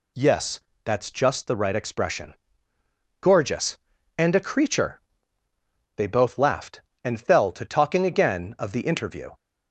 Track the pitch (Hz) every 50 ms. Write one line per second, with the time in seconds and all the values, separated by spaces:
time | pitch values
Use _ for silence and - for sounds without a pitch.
0 | _ _ _ 123 127 147 110 82 - - - - _ _ _ _ _ 113 107 101
1 | - - - - - - - - - - 127 101 104 98 98 107 - - - -
2 | 98 87 - - 76 71 - _ _ _ _ _ _ _ _ _ _ _ _ _
3 | _ _ _ _ - 175 196 175 139 - 82 76 - - - _ _ _ _ _
4 | _ _ _ - 165 170 175 190 185 - - 269 302 - - - 104 - - _
5 | _ _ _ _ _ _ _ _ _ _ _ _ _ _ _ _ _ _ _ -
6 | 104 98 104 123 127 120 - - 135 147 101 - - - - - _ _ _ _
7 | - 127 117 107 - - 180 151 110 92 - - 110 - - 151 147 143 - 180
8 | 185 185 175 196 180 131 98 87 87 95 120 - 117 104 98 123 - 156 165 -
9 | 113 90 - 76 64 65 - _ _ _ _ _ _ _